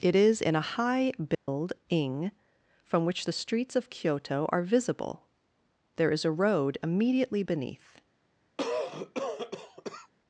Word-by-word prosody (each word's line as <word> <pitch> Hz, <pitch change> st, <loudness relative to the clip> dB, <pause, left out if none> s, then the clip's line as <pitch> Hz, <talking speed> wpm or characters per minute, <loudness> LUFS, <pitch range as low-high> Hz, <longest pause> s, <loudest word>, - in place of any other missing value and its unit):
It 180 Hz, 0 st, +4 dB
is 215 Hz, +3 st, +7 dB
in 160 Hz, -, +3 dB
a 155 Hz, -, +3 dB
high 250 Hz, +9 st, +1 dB
build 150 Hz, -, -3 dB, 0.2 s
ing 160 Hz, +1 st, 0 dB, 0.5 s
from 170 Hz, -2 st, +2 dB
which 175 Hz, +1 st, -1 dB
the 170 Hz, -, -1 dB
streets 240 Hz, +8 st, -2 dB
of 250 Hz, 0 st, +1 dB
Kyoto 145 Hz, -, -1 dB
are 180 Hz, -, +2 dB
visible. 240 Hz, +7 st, 0 dB, 0.7 s
There 160 Hz, -2 st, +4 dB
is 155 Hz, +2 st, +1 dB
a 165 Hz, -, +4 dB
road 165 Hz, -5 st, +2 dB
immediately 210 Hz, -, +2 dB
beneath. 170 Hz, -9 st, -5 dB
175 Hz, 120 wpm, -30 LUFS, 155-225 Hz, 0.7 s, is